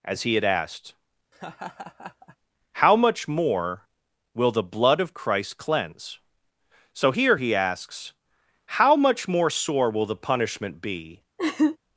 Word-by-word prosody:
As -, -, -6 dB
he 115 Hz, -1 st, +1 dB
had 110 Hz, -, +1 dB
asked" -, -, -2 dB, 1.8 s
How 205 Hz, +2 st, +6 dB
much 235 Hz, -2 st, +2 dB
more 95 Hz, -, -3 dB, 0.5 s
will 120 Hz, +1 st, +1 dB
the 110 Hz, -1 st, -1 dB
blood 110 Hz, -, +2 dB
of 180 Hz, -3 st, -3 dB
Christ -, -, -3 dB
cleanse?" -, -, -5 dB, 0.7 s
so -, -, +2 dB
here 250 Hz, +1 st, +4 dB
he 120 Hz, -4 st, -2 dB
asks," 95 Hz, -1 st, -4 dB, 0.5 s
How 295 Hz, +2 st, +5 dB
much 275 Hz, -8 st, +2 dB
more 175 Hz, -3 st, +1 dB
sore 135 Hz, -5 st, 0 dB
will 110 Hz, 0 st, -2 dB
the 110 Hz, +1 st, -6 dB
punishment 110 Hz, -, -4 dB
be 85 Hz, -2 st, -10 dB
120 Hz, 125 wpm, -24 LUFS, -, 1.8 s, How